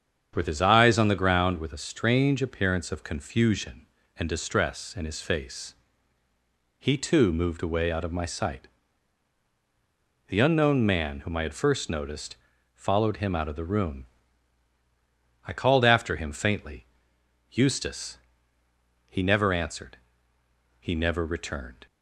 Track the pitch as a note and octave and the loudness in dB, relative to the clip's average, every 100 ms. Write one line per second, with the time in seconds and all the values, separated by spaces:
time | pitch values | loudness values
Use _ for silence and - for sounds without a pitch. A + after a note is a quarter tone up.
0 | _ _ _ - E2+ D#2 F#2 A2+ A#2+ A2+ | _ _ _ -4 -4 2 6 8 8 6
1 | G#2+ G2 F#2+ F2+ F2+ F2 D#2+ D2+ - - | 2 2 2 4 2 -2 -6 -10 -12 -4
2 | A2+ B2+ C#3 C3+ C3 - F#2+ F#2 - F2 | 0 2 2 0 -4 0 0 0 -4 -10
3 | - D2+ - A#2 A#2 F#2+ - - _ _ | -8 -10 -4 2 2 2 -4 -14 _ _
4 | _ - E2 D#2+ - G#2+ D#2 - - - | _ -8 -4 -4 -2 0 0 -4 -14 -10
5 | D#2+ - - E2 C2+ - - _ _ _ | -8 -10 -4 -4 -4 -14 -16 _ _ _
6 | _ _ _ _ _ _ _ _ - C#3 | _ _ _ _ _ _ _ _ -2 -2
7 | - E3 G#2 D#2+ F2 D#2+ E2+ E2 E2+ E2 | 2 4 4 4 -2 -2 -4 0 0 -2
8 | E2 F2 F2 - G2 B1+ - _ _ _ | -4 -4 -6 -4 -4 -6 -18 _ _ _
9 | _ _ _ _ _ _ _ _ _ _ | _ _ _ _ _ _ _ _ _ _
10 | _ _ _ F#2 C#3+ D#3+ D3 C#3 G#2+ F2+ | _ _ _ 2 4 4 2 4 2 2
11 | D2+ C#2 - E2 D#2+ - D3 C3 - D#2+ | -2 -6 -6 -4 -4 -2 0 0 -4 -6
12 | C#2+ D2+ - - _ _ _ _ - G2+ | -6 -10 -14 -18 _ _ _ _ 0 2
13 | A2 F2 G2+ E2+ D#2 D2+ E2 G#2 F2 C2+ | 0 -2 -2 -2 -4 -6 -4 -2 -2 -6
14 | C2 _ _ _ _ _ _ _ _ _ | -16 _ _ _ _ _ _ _ _ _
15 | _ _ _ _ - F2+ B2+ C3+ A#2+ A#2 | _ _ _ _ -12 0 4 6 6 6
16 | - E2+ D#2 D2 G#2+ G2+ - C#2 _ _ | 4 -6 -6 -2 0 0 -6 -16 _ _
17 | _ _ _ _ _ - C3+ - C#2+ - | _ _ _ _ _ 0 0 0 -8 -10
18 | - - _ _ _ _ _ _ _ _ | -14 -16 _ _ _ _ _ _ _ _
19 | _ - F#2 G#2 G2+ F2 D#2+ - - - | _ -2 2 4 4 0 -2 -8 -16 -20
20 | _ _ _ _ _ _ _ _ - E2 | _ _ _ _ _ _ _ _ -4 0
21 | E2+ E2+ E2 E2 - D2 C2 - - _ | 0 0 -4 -6 -6 -10 -10 -18 -20 _